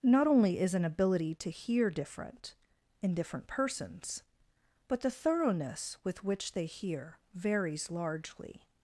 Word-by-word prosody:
Not 265 +3 +8
only 235 -11 +7
is 185 +1 +2
an 185 -3 +3
ability 165 -1 +2
to 175 - -6
hear 235 +6 +2
different 160 - -8 0.5
in 195 -3 +1
different 170 -1 -4
persons, 270 0 -3 0.6
but 255 -2 -1
the 265 -2 +2
thoroughness 255 - 0
with 185 +1 -5
which 195 0 -2
they 175 -3 -2
hear 160 -3 -7
varies 175 -5 -1
largely. 160 -2 -6
185 Hz, 135 wpm, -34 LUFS, 165-240 Hz, 0.6 s, Not